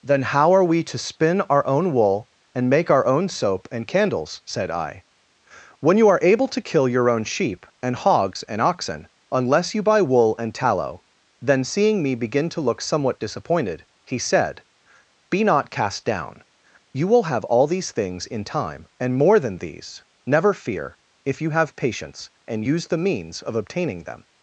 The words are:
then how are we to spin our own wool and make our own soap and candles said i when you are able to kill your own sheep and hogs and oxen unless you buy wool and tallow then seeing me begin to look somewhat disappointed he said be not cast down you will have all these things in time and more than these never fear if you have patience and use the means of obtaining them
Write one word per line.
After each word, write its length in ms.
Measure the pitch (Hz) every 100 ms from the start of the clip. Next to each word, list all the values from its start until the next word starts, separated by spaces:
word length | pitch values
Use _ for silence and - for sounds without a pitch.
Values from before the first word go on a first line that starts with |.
then 200 | 131 139
how 280 | 123 143 160
are 120 | 190
we 200 | 180 165
to 120 | 156 123
spin 440 | - - 160 190
our 220 | - 143 131
own 260 | 139 185
wool 340 | 127 104 98 - _ _
and 120 | 127 127
make 220 | 135 170
our 160 | 139
own 240 | 127 135 190
soap 380 | - 110 95 -
and 140 | 120
candles 560 | 113 185 208 101 78 - -
said 240 | 123 90
i 320 | 85 76 101 _ _ _ _ _ - - _
when 200 | 143 208
you 100 | 214
are 80 | 175
able 240 | 175 214 269
to 200 | - -
kill 220 | 160 131
your 180 | 123 120
own 160 | 117
sheep 440 | 107 - 165 90 - _
and 120 | 127
hogs 460 | 123 202 147 98 - -
and 140 | 107
oxen 460 | 139 175 - 78 - _ _
unless 440 | 127 123 147 180
you 80 | 214
buy 180 | 202 214
wool 340 | 156 127 113 107
and 160 | 113
tallow 480 | - 127 95 69 90 _ _ _ _
then 240 | 120 135
seeing 380 | 131 202 214 214
me 140 | 139
begin 340 | 123 117 139 165
to 120 | -
look 200 | 131 110
somewhat 380 | - 156 135 -
disappointed 680 | 107 - - 170 107 80 _ _
he 140 | - 123
said 460 | - 185 85 - _ _ _ _ _ _ _
be 140 | 185
not 260 | 214 151 -
cast 340 | - 104 -
down 400 | - 98 71 - _ _ _ _ _
you 160 | 131 180
will 220 | 240 165
have 160 | 120
all 220 | - 117 147
these 240 | 185 175
things 340 | - 95 90
in 180 | - 117
time 440 | 98 151 92 71 - _
and 140 | 127
more 240 | 127 160 214
than 200 | 127 90
these 440 | 85 82 - - _ _
never 260 | - 147 202
fear 460 | 185 - 90 67 _ _ _
if 160 | 139 135
you 100 | 156
have 240 | 160 156
patience 560 | - 139 - 71 - - _ -
and 180 | 110
use 240 | 110 165 -
the 180 | 165
means 380 | 190 127 82 82
of 140 | - 113
obtaining 480 | 101 180 170 90
them 200 | 78 57 _ _